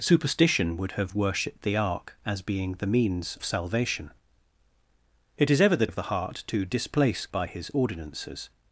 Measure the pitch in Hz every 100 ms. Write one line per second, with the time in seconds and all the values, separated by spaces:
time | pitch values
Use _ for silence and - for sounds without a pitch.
0 | - 170 135 - 165 - 85 82 92 -
1 | 95 101 98 95 - - 104 104 101 90
2 | - - 107 101 92 98 92 92 98 120
3 | 110 90 87 - - 92 87 113 120 -
4 | 76 - _ _ _ _ _ _ _ _
5 | _ _ _ - 147 143 202 170 110 -
6 | - 98 90 - - 107 95 120 - 147
7 | 135 98 - 95 87 87 82 143 123 85
8 | 78 73 - - - _ _